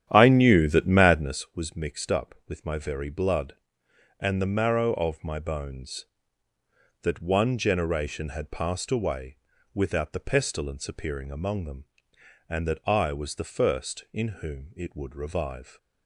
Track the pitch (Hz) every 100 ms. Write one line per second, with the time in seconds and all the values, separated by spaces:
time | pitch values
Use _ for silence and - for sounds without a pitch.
0 | _ 104 123 131 127 92 78 78 - 95
1 | 92 78 71 - - - 78 85 76 -
2 | - 87 - - - - 80 78 73 69
3 | 71 76 95 85 67 - _ _ _ _
4 | _ _ 98 98 95 104 113 117 117 104
5 | 82 78 82 78 80 76 71 65 64 -
6 | - _ _ _ _ _ _ _ _ _
7 | 87 82 85 95 117 123 107 90 82 82
8 | 76 - 78 78 76 - 85 90 - 127
9 | 90 65 65 _ _ _ _ 98 95 85
10 | 78 90 - 139 - - 71 71 - -
11 | 80 69 69 71 95 104 78 67 69 _
12 | _ _ - _ _ 82 82 80 - 107
13 | 78 71 78 - - - 117 65 - -
14 | - 107 113 95 80 69 73 - 87 -
15 | 69 69 76 85 71 65 - - _ _